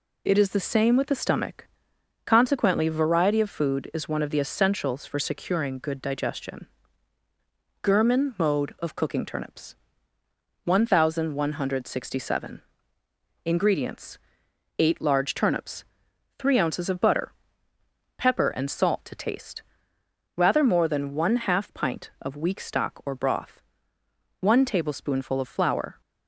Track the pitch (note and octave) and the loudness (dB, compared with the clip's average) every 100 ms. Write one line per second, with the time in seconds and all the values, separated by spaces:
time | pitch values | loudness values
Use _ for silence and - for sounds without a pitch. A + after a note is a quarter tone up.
0 | _ _ - G3 G3 G3+ - A3 A3+ B3 | _ _ 2 4 4 0 0 2 4 4
1 | C#4 C4+ - C#3 G2+ - - _ _ _ | 2 0 2 0 -2 -8 -20 _ _ _
2 | _ _ - A3+ B3 C#4 G3+ D#3 D#3+ D#3 | _ _ 4 4 4 2 2 2 0 2
3 | D#3 E3 F#3+ A3 G#3+ - C#3+ C3+ - D#3+ | 2 4 4 2 -2 0 0 0 -4 -8
4 | - D3+ D3 D3 C#3+ - G3 G3+ C#3+ B2+ | -4 -2 0 -2 -2 0 0 2 -4 -4
5 | - D3 - - - F3 C#3 C3 - C#3 | -6 -6 -4 -8 -4 -2 -2 -4 -6 -6
6 | C#3 C3+ B2+ - - - - _ _ _ | -4 -4 -4 -6 -12 -14 -16 _ _ _
7 | _ _ _ _ _ _ _ _ - G3+ | _ _ _ _ _ _ _ _ 2 4
8 | A#3 B3 C#4 A3+ D#3 D3 C#3+ - - - | 4 2 0 0 0 2 -2 -4 -8 -2
9 | D3+ C3+ - - - - - - _ _ | -2 -2 -4 -8 -8 -14 -20 -20 _ _
10 | _ _ _ _ _ _ - F#3+ A3+ F3 | _ _ _ _ _ _ 0 2 4 4
11 | D#3+ D#3+ D#3+ C#3+ D3 D3+ C3+ C3+ - - | 4 2 -2 -2 -2 -2 -2 -2 -4 -8
12 | - C3 - - - - _ _ _ _ | -6 -8 -2 -4 -4 -14 _ _ _ _
13 | _ _ _ _ E3 E3+ G#3 F3 B2 - | _ _ _ _ -2 0 2 0 -2 -6
14 | - - _ _ _ _ _ - D#3+ E3+ | -18 -20 _ _ _ _ _ 0 0 2
15 | D#3 C#3 C#3 - G3 C3+ - - - _ | 2 0 0 0 0 0 -6 -16 -18 _
16 | _ _ _ _ C4+ B3+ E3 D#3 F3 F#3 | _ _ _ _ 0 2 2 -2 -4 2
17 | G#3+ - - _ _ _ _ _ _ _ | 2 2 -4 _ _ _ _ _ _ _
18 | _ - B3+ B3+ C#3+ - C#3+ - F3+ B2+ | _ 0 0 2 0 0 -6 0 0 0
19 | - - - - - - _ _ _ _ | -8 -8 -8 -8 -14 -20 _ _ _ _
20 | _ _ _ - F3 D4+ C4+ F3 D#3+ D3 | _ _ _ 0 2 4 4 2 2 0
21 | C#3 C#3+ F3 A#3+ - F#3 - - C3+ - | -2 -2 0 0 0 -2 -4 -4 -4 -4
22 | - _ - C#3+ E3 F#3+ - - A2+ - | -12 _ -10 -4 -4 -4 -6 -4 -4 -6
23 | - C3+ C3+ A2+ - _ _ _ _ _ | -8 -2 0 -2 -4 _ _ _ _ _
24 | _ _ _ _ F#3+ B3 C4 F3+ D3+ D3 | _ _ _ _ 2 4 4 0 -2 -4
25 | - C3+ - C3+ C3 - E3 A#2+ - - | -4 -4 -2 -4 -2 0 0 0 -6 -12
26 | _ _ | _ _